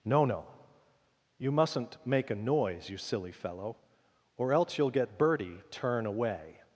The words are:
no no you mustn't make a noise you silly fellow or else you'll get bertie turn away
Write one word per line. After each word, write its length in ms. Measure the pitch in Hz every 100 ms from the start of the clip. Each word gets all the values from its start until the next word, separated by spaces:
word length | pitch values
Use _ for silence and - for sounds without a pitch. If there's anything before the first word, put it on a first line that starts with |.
no 220 | 107 143
no 220 | 139 90 - - - _ _ _ _ _ _ _
you 140 | 127
mustn't 460 | 147 160 - 117 -
make 240 | 127 135 135
a 60 |
noise 540 | 104 113 147 104 85 87
you 80 | 95
silly 340 | - 113 90
fellow 460 | 87 90 90 104 - _ _ _ _ _ -
or 160 | 127
else 240 | 147 175 -
you'll 120 | 143
get 300 | 131 117 104
bertie 420 | 151 151 90 87 -
turn 360 | - 131 120
away 560 | 110 104 117 90 80 - -